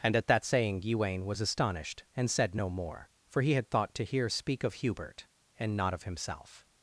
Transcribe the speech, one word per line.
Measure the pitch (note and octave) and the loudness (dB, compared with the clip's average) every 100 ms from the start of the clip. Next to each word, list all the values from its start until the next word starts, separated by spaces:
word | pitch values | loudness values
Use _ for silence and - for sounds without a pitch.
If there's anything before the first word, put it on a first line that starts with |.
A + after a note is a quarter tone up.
And | A2+ | 4
at | A2+ - | 2 4
that | A#2 | 4
saying | - C3 A2 F#2+ | 4 2 2 0
Ywain | G#2 A2+ G2+ F#2 | 0 0 0 0
was | F#2+ G2+ | -4 -2
astonished | G#2 - A#2+ F2 D2+ - - | -2 2 0 0 -8 -12 -10
and | - B2 | -4 0
said | - G#2+ | 2 0
no | G2+ F#2+ | 0 -2
more: | F2+ E2+ - - _ _ | -2 -6 -8 -16 _ _
for | C#3+ | 0
he | C3+ | 4
had | C3+ A2+ | 2 2
thought | A#2 G2+ | 0 0
to | - | -4
hear | G#2+ C3+ A#2 | -2 -2 0
speak | - - C3 | -2 -2 -2
of | A#2+ | -2
Hubert | - B2+ F#2+ - - - _ _ _ | 0 -2 -2 -8 -14 -20 _ _ _
and | A2 | -2
not | G#2 F#2 | 0 0
of | F2+ | -2
himself. | - E2+ - D2+ - - _ _ | -6 -6 -6 -8 -12 -20 _ _